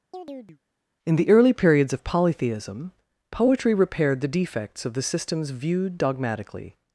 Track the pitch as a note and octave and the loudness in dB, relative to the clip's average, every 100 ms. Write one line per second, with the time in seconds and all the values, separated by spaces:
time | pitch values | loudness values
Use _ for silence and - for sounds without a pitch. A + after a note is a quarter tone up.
0 | _ F#4 D#4+ C4+ G3+ D#3 _ _ _ _ | _ -16 -14 -16 -18 -20 _ _ _ _
1 | - D#3+ F3 A3 B3 - F3 D3 C#3 C3 | 0 2 6 6 6 4 4 4 2 -2
2 | - F3 F3 D3+ B2 G#2+ - G2+ F3+ _ | -2 0 0 0 -4 -4 -10 -12 -12 _
3 | _ _ _ - B3 C4 A#3 G3+ F#3 - | _ _ _ 0 2 2 2 2 0 2
4 | D3 C3+ C#3 E3+ F3 - G#2 - B2+ B2 | 0 0 -2 -2 -2 -4 -8 -8 -6 -4
5 | B2+ E3+ - D#3+ D3 B2+ D3+ F3+ F#3+ F3 | -4 -6 -4 -6 -4 -6 -4 -2 -4 -2
6 | C#3 C3 B2 A2 G#2 - G2 _ _ | -2 -2 -4 -4 -8 -14 -16 _ _